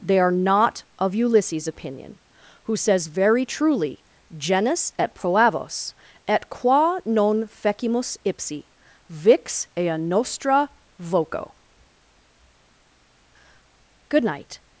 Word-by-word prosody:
They 195 -1 +3
are 180 0 +4
not 195 +5 +2
of 190 0 -1
Ulysses' 210 -8 +1
opinion, 135 -4 -11 0.5
who 220 - -2
says 195 -5 +1
very 210 +10 +2
truly, 270 - -1 0.3
Genus 190 - 0
et - - -1
proavos, 215 +5 +1 0.3
et - - 0
qua 300 +8 +3
non 220 0 +2
fecimus 230 +4 -2
ipsi; 150 -6 -5 0.4
Vix 160 -2 +2
ea 170 -2 -1
nostra 255 - +1 0.3
voco. 175 -3 -3 2.6
Good 300 +1 +3
night. - - -6
205 Hz, 95 wpm, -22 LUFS, 175-235 Hz, 2.6 s, are